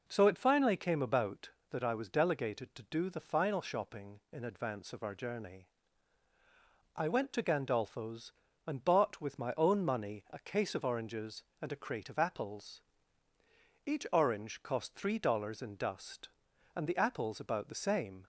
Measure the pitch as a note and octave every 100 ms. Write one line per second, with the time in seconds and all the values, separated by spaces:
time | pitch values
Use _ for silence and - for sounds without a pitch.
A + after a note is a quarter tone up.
0 | _ - G3+ F3+ B3+ C#4+ C4+ F#3+ F3+ D#3+
1 | B2+ B2 G#2 G#2 - _ _ B2+ A#2+ A2
2 | G#2+ D3 F3 D#3 A#2 G2+ C3 - G#2+ D#3
3 | F#3 E3+ - D#3 G3 G3 - A#2+ G2+ G#2+
4 | G2+ G#2 _ C#3+ A#2+ G2+ A#2 G#2 - A2
5 | G#2+ G2 B2 A#2+ G2 F#2 F#2 _ _ _
6 | _ _ _ _ _ _ _ _ _ -
7 | D#3 A#3 C#4 - F3+ D3 C3+ A#2+ G#2+ -
8 | A2+ A2+ - _ _ _ - C3+ F3+ F#3
9 | G#3 - D3 - A#2+ C#3 D#3+ G3+ E3 B2+
10 | G#2 G#2 _ C#3+ - G3+ G3+ - C3 A#2+
11 | A2 A2+ A2 - _ _ C#3+ C#3+ - A#2
12 | G#2 A#2 E3+ - G#2 G#2 - - _ _
13 | _ _ _ _ _ _ _ _ - D4+
14 | - F3 C#3 G#2 A2 - - B2+ - -
15 | G3 G#3+ D3 A2+ G#2 A2 A2+ G2+ A2+ G2
16 | - - - _ _ _ _ - D3+ F3+
17 | A3+ - A2+ G#2+ G#2+ A2 - - G3+ G3+
18 | G2+ F#2